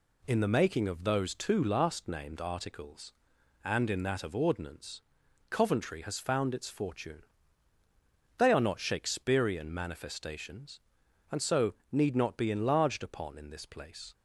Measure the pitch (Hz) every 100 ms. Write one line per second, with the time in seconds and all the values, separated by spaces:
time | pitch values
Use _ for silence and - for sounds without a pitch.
0 | _ _ - 117 104 117 190 131 101 85
1 | 98 107 92 - - 214 113 107 165 -
2 | - 82 73 80 85 87 - - 73 -
3 | - _ _ _ _ _ 95 113 117 95
4 | 92 98 80 101 165 - 76 73 - -
5 | _ _ _ _ _ - 226 127 - 80
6 | 90 - - 131 135 - - - 98 -
7 | 80 76 - _ _ _ _ _ _ _
8 | _ _ _ - 254 185 113 - - 90
9 | - - - 131 117 87 78 87 87 80
10 | 78 - 80 78 - 92 143 - _ _
11 | _ _ _ 151 - 156 110 - _ 135
12 | 147 123 120 - 113 104 113 151 151 -
13 | - - 78 71 73 78 - - 73 -
14 | - -